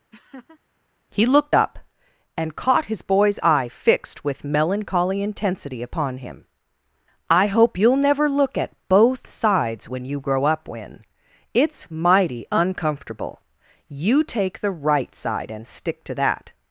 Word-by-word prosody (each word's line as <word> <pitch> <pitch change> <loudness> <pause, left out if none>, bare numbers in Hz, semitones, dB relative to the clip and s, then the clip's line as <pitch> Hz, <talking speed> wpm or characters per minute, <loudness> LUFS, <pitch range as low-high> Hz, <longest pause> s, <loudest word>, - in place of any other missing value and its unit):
He 215 - +2
looked 290 +4 +3
up, - - +2 0.6
and 160 -1 -4
caught 280 +5 +2
his 220 -1 -3
boy's 205 +1 +2
eye 145 -7 +3
fixed - - 0
with 145 0 -5
melancholy 185 +5 -1
intensity 185 - -4
upon 130 +1 -4
him. 130 -1 -14 0.8
"I 180 +4 +5
hope 225 +1 +3
you'll 245 +8 +4
never 290 +1 +3
look 280 -2 0
at - - -3
both 230 +7 +4
sides 180 - +1
when 125 0 -8
you 140 +2 -5
grow 135 0 -1
up, 155 +2 0
Win. - - -13 0.5
It's 300 - +1
mighty 170 - +2
uncomfortable. 155 - -3 0.5
You 210 - +1
take 195 -8 -2
the 205 - -2
right 150 -5 -1
side, - - +1
and 110 0 -10
stick - - -2
to - - -7
that. - - -2
180 Hz, 140 wpm, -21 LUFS, 145-220 Hz, 0.8 s, I